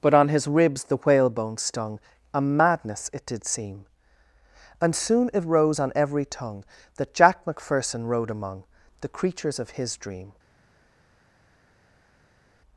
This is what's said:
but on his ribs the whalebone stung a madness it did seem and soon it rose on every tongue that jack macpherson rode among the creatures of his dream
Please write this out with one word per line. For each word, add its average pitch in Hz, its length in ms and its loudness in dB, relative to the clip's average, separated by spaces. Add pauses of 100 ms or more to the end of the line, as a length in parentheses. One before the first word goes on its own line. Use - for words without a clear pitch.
but 147 140 6
on 147 140 8
his 147 180 0
ribs 147 380 2
the 139 120 -2
whalebone 117 600 2
stung 107 420 -6 (340)
a 143 80 -2
madness 143 720 0
it - 140 -12
did 113 180 -10
seem 101 400 -8 (960)
and 170 140 2
soon 240 360 2
it 185 140 -2
rose 156 340 4
on 135 160 -2
every 143 300 0
tongue 107 400 -12 (300)
that - 180 -6
jack 175 320 4
macpherson 127 640 -4
rode 117 240 -2
among 98 320 -10 (380)
the - 80 -10
creatures - 500 -6
of 120 120 -8
his 123 240 -8
dream 95 380 -14 (2500)